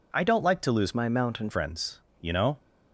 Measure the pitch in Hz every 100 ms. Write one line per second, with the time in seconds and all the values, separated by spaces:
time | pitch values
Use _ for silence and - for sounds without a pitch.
0 | _ 143 180 226 170 185 - 113 95 120
1 | 117 123 120 117 107 92 76 82 - -
2 | _ _ 85 87 117 147 _ _ _